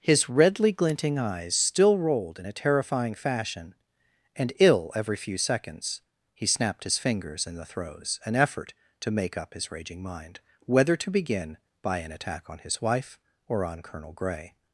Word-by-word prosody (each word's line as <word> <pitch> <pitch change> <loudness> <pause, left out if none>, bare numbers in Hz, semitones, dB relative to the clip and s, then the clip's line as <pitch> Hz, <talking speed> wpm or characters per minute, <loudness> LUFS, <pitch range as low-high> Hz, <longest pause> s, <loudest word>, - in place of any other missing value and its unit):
His 155 -3 +6
redly 190 - +6
glinting 155 -6 0
eyes 90 -8 -3
still 200 +1 +6
rolled 150 - -1
in 95 - -12
a 100 - -9
terrifying 135 -4 0
fashion, 110 - -5 0.6
and 130 -1 -3
ill 190 -3 +7
every 110 -1 -2
few 100 -3 -7
seconds - - -2 0.3
he - - -8
snapped - - +1
his - - +3
fingers 90 - -2
in 85 0 -12
the 85 -2 -12
throes - - -6
an 110 - -4
effort 145 +3 +1 0.3
to 110 - -3
make 100 -4 -2
up - - -8
his - - -6
raging 80 +3 -11
mind 90 -2 -12 0.2
whether 130 +7 +4
to 195 +3 -5
begin 105 - -2 0.2
by 95 - -2
an 80 -2 -9
attack 80 - -9
on - - -13
his - - -4
wife 120 +3 -2 0.3
or 105 -6 -1
on 85 -1 -9
Colonel 80 -1 -15
Grey. 85 -1 -7
110 Hz, 175 wpm, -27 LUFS, 85-145 Hz, 0.6 s, ill